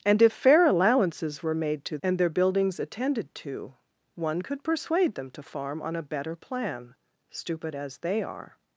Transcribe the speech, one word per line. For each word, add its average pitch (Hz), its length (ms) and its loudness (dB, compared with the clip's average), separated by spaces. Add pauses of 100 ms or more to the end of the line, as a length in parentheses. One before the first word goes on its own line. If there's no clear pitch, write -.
And 208 160 6
if 226 120 8
fair 311 320 6
allowances 180 760 2
were 160 100 0
made 151 320 -2
to 151 160 -6
and 185 160 0
their 175 120 2
buildings 185 480 0
attended 240 580 -4
to, 131 380 -10 (420)
one 165 260 -2
could 277 220 -8
persuade 320 520 0
them 135 160 -8
to 147 100 -12
farm 139 400 -6
on 160 140 -4
a 165 60 -4
better 151 340 -6
plan, 139 580 -8 (380)
stupid 160 420 -6
as 139 240 -8
they 196 240 -2
are." - 360 -10 (180)